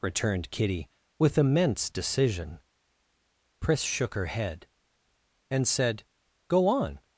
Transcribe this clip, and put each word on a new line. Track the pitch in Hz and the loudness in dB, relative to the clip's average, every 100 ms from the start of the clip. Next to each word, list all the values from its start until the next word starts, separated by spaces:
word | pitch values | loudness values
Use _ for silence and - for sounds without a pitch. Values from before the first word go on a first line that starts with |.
returned | 95 - 113 95 85 | -4 -2 0 0 -4
Kitty, | - 107 90 76 _ _ _ | -2 -2 -2 -6 _ _ _
with | 156 156 | 2 4
immense | 139 147 180 98 - | 4 4 2 0 -4
decision. | - - - 131 92 78 82 _ _ _ _ _ _ _ _ _ _ | -4 -4 0 0 0 -8 -12 _ _ _ _ _ _ _ _ _ _
Pris | - 151 | 0 0
shook | - - 127 | 0 -4 -4
her | 104 | -2
head, | 85 110 101 80 - _ _ _ _ _ _ _ _ | -4 -4 -6 -8 -18 _ _ _ _ _ _ _ _
and | 135 127 | -2 0
said, | - 123 107 _ _ _ _ _ | 2 0 -2 _ _ _ _ _
"Go | 180 185 | 2 4
on!" | 269 82 71 _ | 0 -2 -6 _